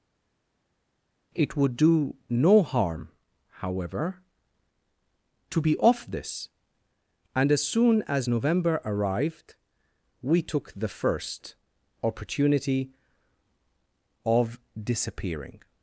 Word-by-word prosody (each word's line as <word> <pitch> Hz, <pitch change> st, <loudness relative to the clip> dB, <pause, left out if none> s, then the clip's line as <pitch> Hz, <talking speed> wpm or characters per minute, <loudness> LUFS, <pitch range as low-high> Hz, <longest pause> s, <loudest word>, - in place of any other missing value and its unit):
It -, -, 0 dB
would 135 Hz, -4 st, +2 dB
do 155 Hz, -2 st, +4 dB
no 170 Hz, -, +6 dB
harm, 85 Hz, -, -2 dB, 0.4 s
however, 95 Hz, -, -5 dB, 1.3 s
to 165 Hz, -, +1 dB
be 155 Hz, 0 st, +2 dB
off 235 Hz, +1 st, +5 dB
this, -, -, -7 dB, 0.9 s
and 135 Hz, +2 st, +3 dB
as 145 Hz, -, +4 dB
soon 230 Hz, -2 st, +4 dB
as 135 Hz, -3 st, -1 dB
November 160 Hz, +7 st, +1 dB
arrived 105 Hz, +9 st, -2 dB, 0.7 s
we 165 Hz, +6 st, +2 dB
took 150 Hz, -4 st, -5 dB
the 105 Hz, +1 st, -4 dB
first -, -, -4 dB, 0.5 s
opportunity 140 Hz, -2 st, 0 dB, 1.3 s
of 115 Hz, +1 st, +2 dB, 0.2 s
disappearing. 90 Hz, -, -4 dB
140 Hz, 85 wpm, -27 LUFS, 115-160 Hz, 1.3 s, no